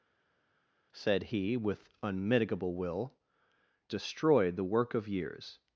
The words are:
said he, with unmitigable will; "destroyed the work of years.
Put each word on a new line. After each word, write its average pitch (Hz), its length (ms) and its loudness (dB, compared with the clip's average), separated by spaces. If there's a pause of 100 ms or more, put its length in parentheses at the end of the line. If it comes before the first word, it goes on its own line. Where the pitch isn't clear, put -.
(920)
said 98 300 2
he, 101 320 -2
with 104 340 -2 (140)
unmitigable 98 720 0
will; 90 440 -4 (680)
"destroyed 107 680 2
the 98 80 -2
work 113 300 0
of 107 140 -2
years. 87 500 -6 (180)